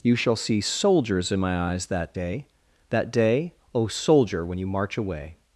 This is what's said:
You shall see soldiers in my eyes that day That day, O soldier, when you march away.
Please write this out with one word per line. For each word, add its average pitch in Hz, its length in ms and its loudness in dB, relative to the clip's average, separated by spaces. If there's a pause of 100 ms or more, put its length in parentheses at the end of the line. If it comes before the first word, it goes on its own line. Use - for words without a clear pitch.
You 120 120 4
shall 117 200 0
see 107 260 -2
soldiers 110 680 0
in 101 80 0
my 90 340 0
eyes 92 140 -6
that 85 280 -4
day 95 340 -6 (440)
That 113 200 -2
day, 120 440 2 (180)
O 113 140 2
soldier, 104 580 2
when 90 140 -6
you 95 80 -4
march 98 300 -2
away. 82 400 -6 (200)